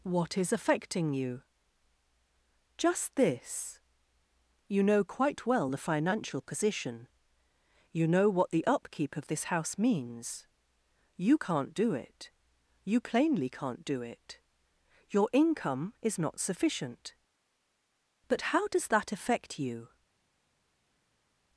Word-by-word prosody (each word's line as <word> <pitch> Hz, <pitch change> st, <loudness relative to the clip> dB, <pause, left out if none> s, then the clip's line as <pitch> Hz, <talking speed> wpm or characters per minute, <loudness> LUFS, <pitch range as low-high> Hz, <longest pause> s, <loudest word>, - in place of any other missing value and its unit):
"What 175 Hz, -3 st, -1 dB
is 185 Hz, -3 st, +1 dB
affecting 210 Hz, -, +1 dB
you?" 130 Hz, -1 st, -4 dB, 1.3 s
"Just 345 Hz, +2 st, +1 dB
this. 485 Hz, 0 st, 0 dB, 0.9 s
You 200 Hz, -1 st, +2 dB
know 205 Hz, 0 st, +5 dB
quite 265 Hz, +6 st, -1 dB
well 240 Hz, -, +2 dB
the 135 Hz, 0 st, -4 dB
financial 160 Hz, -1 st, -1 dB
position. 135 Hz, -, -3 dB, 0.8 s
You 165 Hz, -1 st, +1 dB
know 190 Hz, +5 st, +6 dB
what 185 Hz, -2 st, +2 dB
the 165 Hz, -1 st, +1 dB
upkeep 150 Hz, -1 st, -1 dB
of 150 Hz, -, -7 dB
this 155 Hz, +3 st, -3 dB
house 165 Hz, -3 st, -1 dB
means. 130 Hz, -, -1 dB, 0.7 s
You 245 Hz, +12 st, +5 dB
can't -, -, -1 dB
do -, -, +1 dB
it. 485 Hz, -, -11 dB, 0.5 s
You 235 Hz, +5 st, +2 dB
plainly 235 Hz, -, +2 dB
can't 130 Hz, -2 st, -8 dB
do 135 Hz, -5 st, -3 dB
it. 470 Hz, -, -14 dB, 0.7 s
Your 205 Hz, 0 st, +3 dB
income 240 Hz, -, +2 dB
is 220 Hz, -4 st, -1 dB
not 150 Hz, -4 st, -3 dB
sufficient." 295 Hz, -, -2 dB, 1.1 s
"But -, -, 0 dB
how 415 Hz, -, +3 dB
does 365 Hz, -3 st, 0 dB
that 215 Hz, -1 st, +2 dB
affect 230 Hz, -2 st, -2 dB
you?" 115 Hz, -4 st, -7 dB
185 Hz, 115 wpm, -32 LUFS, 145-235 Hz, 1.3 s, know